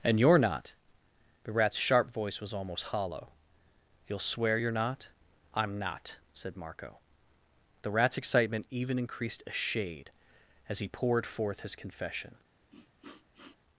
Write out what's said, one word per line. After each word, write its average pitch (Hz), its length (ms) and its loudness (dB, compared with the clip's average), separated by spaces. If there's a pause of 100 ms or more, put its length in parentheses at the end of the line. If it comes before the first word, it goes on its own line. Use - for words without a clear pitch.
"And 113 160 4
you're 156 200 8
not?" 92 340 0 (680)
The - 80 -10
Rat's 107 260 2
sharp 123 340 4
voice 104 300 -4
was 104 120 -8
almost 95 320 -6
hollow. 98 480 -6 (760)
"You'll 104 100 -4
swear 110 400 2
you're 117 160 0
not?" 113 380 -2 (440)
"I'm 104 240 -2
not," - 420 -6 (140)
said 92 220 -8
Marco. 80 440 -12 (840)
The 104 100 -4
Rat's 117 260 4
excitement 113 520 4
even 127 280 -2
increased 120 480 -4
a - 60 -10
shade 85 600 -4 (580)
as 101 100 0
he 101 80 -2
poured 120 400 2
forth 104 360 -4
his 101 120 -4
confession. - 640 -8 (1400)